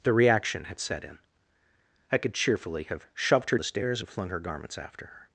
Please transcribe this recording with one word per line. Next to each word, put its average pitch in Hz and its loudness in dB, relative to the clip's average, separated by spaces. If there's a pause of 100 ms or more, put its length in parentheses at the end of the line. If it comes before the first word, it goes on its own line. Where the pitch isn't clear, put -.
The 123 4
reaction 113 4
had - -12
set - -6
in. 76 -16 (920)
I 131 2
could 117 -2
cheerfully 85 -2
have 82 -8
shoved - 2
her 120 4
the - 0
stairs 123 -2
and 110 -8
flung 95 -6
her 90 -4
garments 80 -8
after - -14
her. - -20